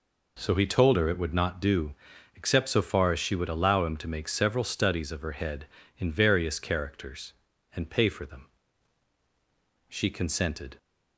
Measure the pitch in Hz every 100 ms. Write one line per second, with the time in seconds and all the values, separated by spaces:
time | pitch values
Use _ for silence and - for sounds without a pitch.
0 | _ _ _ - - 92 98 - 131 101
1 | 80 87 82 87 90 90 95 95 76 -
2 | - - - - - 135 - 110 - 98
3 | 92 85 - 92 82 82 92 98 82 78
4 | 82 78 78 - 107 120 113 - 101 85
5 | 73 78 78 73 80 73 - - - _
6 | 90 76 107 95 80 - - 82 71 -
7 | 69 67 - _ _ _ _ - 82 -
8 | 107 - 71 67 - _ _ _ _ _
9 | _ _ _ _ _ _ _ _ _ -
10 | 101 - 87 - 87 76 69 - _ _
11 | _